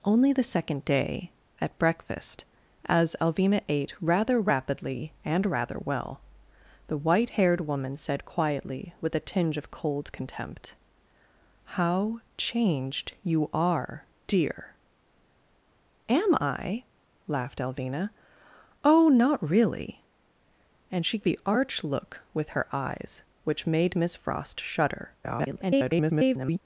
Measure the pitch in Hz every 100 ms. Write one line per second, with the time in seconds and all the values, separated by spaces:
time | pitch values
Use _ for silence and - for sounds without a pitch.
0 | 202 226 269 262 240 175 - 143 - 139
1 | 80 - 175 _ _ _ - _ 165 165
2 | - - - - - _ _ _ - 170
3 | 165 - 165 165 190 202 - 147 139 -
4 | 165 180 226 247 175 135 - 135 139 131
5 | 151 - - 175 196 131 117 - 151 135
6 | - - - - - _ - - - 151
7 | 160 185 240 - 185 175 151 143 131 139
8 | - 143 - - 156 143 - 131 170 -
9 | 160 156 - 196 170 151 - - 156 143
10 | - - 135 - - - - - _ _
11 | _ _ _ _ _ _ - - 170 185
12 | 214 226 _ - - 233 226 143 135 -
13 | - - 175 160 156 156 175 156 123 139
14 | - _ - 190 151 - - _ _ _
15 | _ _ _ _ _ _ _ _ _ _
16 | - 269 427 - 143 - - 226 _ _
17 | _ _ - 143 123 - 127 131 127 139
18 | 202 _ _ _ - - _ _ 285 320
19 | 320 247 254 302 147 190 220 - - -
20 | _ _ _ _ _ _ _ _ _ 185
21 | 165 214 190 - - 226 269 - 151 139
22 | - - _ 156 156 139 - 139 131 -
23 | - - _ _ - 151 - 160 180 175
24 | 170 - - 143 151 - - - 147 -
25 | - _ - 120 139 - 190 269 - 165
26 | 156 156 262 247 131 170